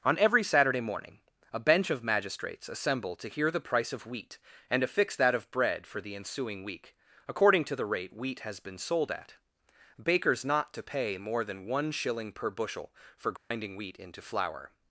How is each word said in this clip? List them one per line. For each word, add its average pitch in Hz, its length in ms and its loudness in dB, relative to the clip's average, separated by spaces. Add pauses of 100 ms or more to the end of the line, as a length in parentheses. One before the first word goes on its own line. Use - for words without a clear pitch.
On 147 140 4
every 220 240 6
Saturday 139 400 4
morning, 107 380 -6 (340)
a 117 60 -4
bench 165 320 4
of 127 120 -2
magistrates 101 640 -2
assemble 107 500 -2
to - 100 -10
hear 151 240 0
the 165 80 -2
price 120 340 0
of 117 140 -10
wheat, - 320 -10 (280)
and 127 140 2
affix 196 340 2
that 127 200 4
of 110 160 -4
bread 95 340 0
for - 160 -8
the 101 140 -10
ensuing 101 480 -6
week, 95 340 -12 (300)
according 185 380 6
to 139 100 -4
the 120 100 -2
rate 95 260 -4
wheat 123 280 -6
has 107 200 -8
been 95 200 -12
sold 165 320 0
at. - 240 -10 (680)
Bakers 160 420 2
not 147 300 0
to - 80 -8
pay 110 380 -2
more 110 240 -2
than 98 240 -8
one 143 240 0
shilling 113 400 -4
per 113 180 -4
bushel 98 420 -6 (240)
for - 160 -2
grinding 104 440 -8
wheat 98 220 -10
into 90 260 -14
flour. 82 480 -4 (180)